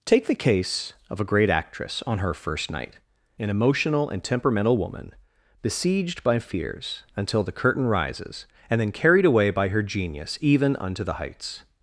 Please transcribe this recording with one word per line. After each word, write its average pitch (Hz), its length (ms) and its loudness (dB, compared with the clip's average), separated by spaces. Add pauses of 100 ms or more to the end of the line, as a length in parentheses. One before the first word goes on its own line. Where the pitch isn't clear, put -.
Take 254 220 4
the 269 80 0
case - 580 0 (160)
of - 120 -6
a 104 40 0
great 104 240 4
actress - 560 -2
on 113 140 0
her 90 140 0
first - 360 -6
night, 71 260 -8 (440)
an 104 120 -2
emotional 143 580 2
and 95 140 -6
temperamental 120 540 2
woman, - 360 -6 (480)
besieged 175 640 -2
by 120 160 2
fears - 640 -8 (120)
until 101 280 0
the 90 100 -6
curtain 127 320 0
rises, 90 640 -4 (240)
and 117 100 2
then 107 100 0
carried 180 340 4
away 110 260 6
by 98 180 0
her 107 140 0
genius 87 580 -6
even 139 360 4
unto 92 260 -4
the 90 120 -2
heights. - 480 -10 (200)